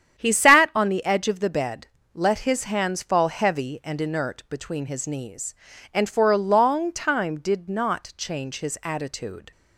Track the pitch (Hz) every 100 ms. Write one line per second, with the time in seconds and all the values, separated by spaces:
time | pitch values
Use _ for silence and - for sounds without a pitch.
0 | _ _ 233 220 277 294 320 220 202 190
1 | 180 196 208 185 196 151 127 113 - _
2 | _ 165 180 214 262 262 202 208 185 185
3 | - 180 165 - 208 151 127 147 160 151
4 | 156 156 127 - _ 139 - 160 139 135
5 | 147 139 120 104 - - - - - 202
6 | 208 - 220 202 196 208 240 302 339 339
7 | - 277 180 156 175 196 175 202 233 180
8 | - - - 156 135 - 151 - 165 156
9 | 139 - 113 87 - _ _